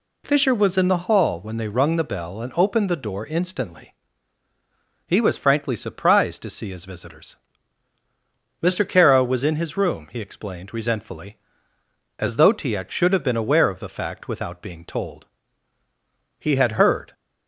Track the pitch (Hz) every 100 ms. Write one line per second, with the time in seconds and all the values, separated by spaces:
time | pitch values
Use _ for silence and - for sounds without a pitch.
0 | _ _ - 285 277 226 202 190 185 180
1 | 180 214 131 87 101 113 110 107 151 165
2 | 160 95 85 101 123 175 196 220 196 165
3 | 107 95 117 160 180 - 101 82 - _
4 | _ _ _ _ _ _ _ _ _ _
5 | _ 190 220 - 139 147 - 113 113 -
6 | 170 202 107 - 107 - 104 92 95 90
7 | 87 69 - - _ _ _ _ _ _
8 | _ _ _ _ _ _ 170 180 196 185
9 | 160 131 127 127 139 151 160 190 190 110
10 | - 120 101 - 104 90 92 113 110 110
11 | - 80 95 - _ _ _ _ _ _
12 | _ - 110 113 170 233 139 101 95 -
13 | 175 180 139 117 110 156 127 92 101 -
14 | 85 92 - 110 95 87 98 85 82 127
15 | 87 73 _ _ _ _ _ _ _ _
16 | _ _ _ _ 151 135 123 107 196 101
17 | - _ _ _